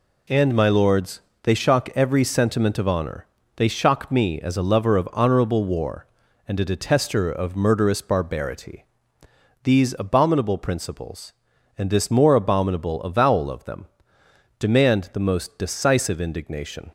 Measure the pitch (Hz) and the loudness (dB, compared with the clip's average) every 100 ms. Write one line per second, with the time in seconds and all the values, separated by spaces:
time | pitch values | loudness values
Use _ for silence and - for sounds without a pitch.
0 | _ _ _ 135 139 113 107 104 101 98 | _ _ _ 2 4 4 4 4 4 2
1 | 92 - _ _ - 113 - 127 - 127 | -2 -14 _ _ 0 0 2 2 0 -2
2 | 131 135 123 - 117 123 110 104 95 87 | 0 2 0 0 0 0 -2 0 -2 -2
3 | 71 50 _ _ _ - 113 - 151 135 | -4 -10 _ _ _ -2 -2 2 0 0
4 | - 127 101 76 78 92 92 110 113 101 | -2 0 0 -2 -6 -4 0 2 2 0
5 | 85 - 120 127 113 113 98 87 73 50 | 0 0 2 2 2 0 0 -2 -4 -8
6 | _ _ _ _ - 98 92 90 - 143 | _ _ _ _ -8 -4 -2 -4 0 -2
7 | - 110 87 - 90 95 101 107 104 101 | 0 -2 -2 -4 -6 0 0 2 2 0
8 | - 95 82 80 69 - - - _ _ | -2 -2 -2 -6 -6 -10 -16 -20 _ _
9 | _ _ - _ _ _ 127 131 127 - | _ _ -20 _ _ _ 0 2 2 -4
10 | 98 127 156 156 104 95 - 87 - 73 | 0 2 4 0 0 -4 -4 -6 -8 -12
11 | 57 - - _ _ _ _ - 95 101 | -14 -16 -20 _ _ _ _ -8 0 0
12 | - 117 151 131 98 98 95 90 82 80 | 2 4 6 4 2 0 0 -2 -4 -6
13 | 90 98 135 101 69 62 - 50 92 _ | -4 0 2 2 -2 -8 -12 -14 -16 _
14 | _ _ _ _ _ _ 107 120 139 104 | _ _ _ _ _ _ 2 4 4 2
15 | 90 101 98 92 - - 90 - 139 131 | -2 -4 0 -2 -4 -10 -8 -2 0 0
16 | - 82 85 80 78 76 71 - - | -2 -4 -6 -6 -8 -10 -10 -14 -16